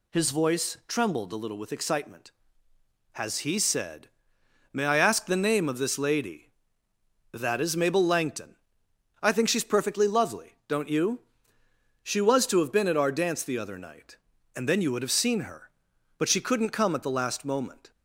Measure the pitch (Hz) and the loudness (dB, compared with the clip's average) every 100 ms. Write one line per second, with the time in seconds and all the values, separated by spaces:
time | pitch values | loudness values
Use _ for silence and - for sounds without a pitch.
0 | _ 170 151 143 160 170 - - - - | _ 0 0 2 2 2 -2 -8 -6 0
1 | 233 143 98 110 110 104 104 143 - 151 | 0 0 -4 -8 -6 -8 -8 -6 -2 -2
2 | 135 87 - _ _ _ _ _ _ _ | -4 -18 -20 _ _ _ _ _ _ _
3 | _ - 110 - 143 208 - 139 90 76 | _ -8 -6 -6 -4 -2 -2 -2 -6 -12
4 | - _ _ _ _ _ _ 135 143 147 | -20 _ _ _ _ _ _ -4 2 4
5 | 190 220 - 185 202 220 156 123 131 - | 4 2 0 0 2 2 0 -2 -4 -2
6 | 143 151 107 76 _ _ _ _ _ _ | 0 0 -2 -14 _ _ _ _ _ _
7 | _ _ _ 117 120 120 165 160 175 190 | _ _ _ -6 -2 -2 -2 0 2 4
8 | 175 170 156 - 73 _ _ _ _ _ | 4 2 0 -6 -18 _ _ _ _ _
9 | _ _ 208 214 226 233 - 185 196 185 | _ _ 2 2 2 0 2 0 0 0
10 | 208 226 208 98 80 _ - 147 147 151 | 2 4 0 -4 -14 _ -6 -4 0 0
11 | 180 247 _ _ _ _ _ _ _ _ | 0 -2 _ _ _ _ _ _ _ _
12 | - 208 202 262 240 185 147 208 190 156 | -4 2 6 4 4 2 4 2 2 2
13 | 139 135 170 151 - 120 101 92 87 76 | 2 2 -2 -2 -4 -4 -6 -10 -14 -18
14 | - - _ _ _ - 127 196 160 120 | -20 -20 _ _ _ -6 0 0 0 -2
15 | 135 - 240 226 104 80 - _ _ _ | -2 0 0 -2 -4 -14 -20 _ _ _
16 | _ _ 160 190 - 247 220 - 208 151 | _ _ 0 0 0 -2 0 0 0 0
17 | 143 131 123 - 139 139 110 - - _ | -2 -2 -2 -6 -6 -6 -6 -12 -20 _